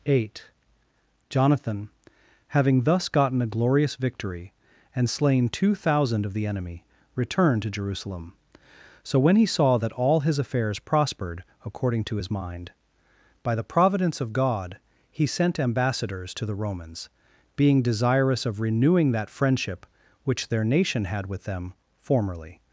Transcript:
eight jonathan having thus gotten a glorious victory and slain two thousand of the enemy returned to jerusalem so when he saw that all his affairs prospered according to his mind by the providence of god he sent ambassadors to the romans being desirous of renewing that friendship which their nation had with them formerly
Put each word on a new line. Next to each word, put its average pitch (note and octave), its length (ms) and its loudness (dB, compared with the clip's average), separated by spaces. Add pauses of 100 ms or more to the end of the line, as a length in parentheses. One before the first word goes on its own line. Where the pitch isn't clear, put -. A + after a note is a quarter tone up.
eight B2 400 0 (840)
jonathan B2+ 600 0 (600)
having C3+ 340 4
thus E3+ 240 2
gotten C3 340 0
a A#2+ 60 -2
glorious B2 480 2
victory G2 560 -6 (420)
and B2 160 0
slain C3 380 2
two G3 260 0
thousand C#3 520 0
of G2 80 -6
the G#2+ 120 -4
enemy F2+ 380 -6 (320)
returned B2+ 460 2
to A2 80 -4
jerusalem G2 640 -6 (680)
so - 160 0
when E3 180 6
he A3+ 80 6
saw C3+ 320 2
that A2+ 160 -2
all C#3+ 280 2
his D3 160 0
affairs A2+ 400 -2
prospered F#2+ 680 -2 (220)
according A#2 400 -2
to A2+ 120 -4
his G2 160 -6
mind F2+ 400 -8 (720)
by A#2 120 -2
the A2 80 -4
providence F#3 560 0
of A2+ 140 -6
god G#2+ 440 -2 (340)
he D3+ 160 0
sent F3 320 -2
ambassadors A#2 760 -2
to A2 120 -6
the G#2 80 -4
romans F#2 560 -8 (440)
being C#3 280 4
desirous B2 640 2
of G#2 140 -4
renewing C3 500 4
that A2 180 -2
friendship C3 560 -2 (400)
which - 240 -4
their A2 160 0
nation B2 400 0
had F#2+ 220 -6
with F#2+ 160 -8
them F#2 320 -8 (240)
formerly F#2 640 -2 (120)